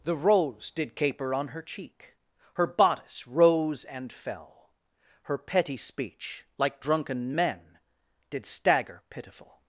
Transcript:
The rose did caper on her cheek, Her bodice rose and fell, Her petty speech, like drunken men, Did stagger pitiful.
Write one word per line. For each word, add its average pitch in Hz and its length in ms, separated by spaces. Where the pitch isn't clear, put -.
The 165 120
rose 156 560
did 151 240
caper 135 380
on 139 160
her 151 120
cheek, - 540
Her 175 100
bodice 170 640
rose 156 560
and 131 280
fell, - 600
Her 143 140
petty 151 400
speech, - 680
like 139 240
drunken 139 560
men, 143 420
Did 135 160
stagger 127 640
pitiful. - 480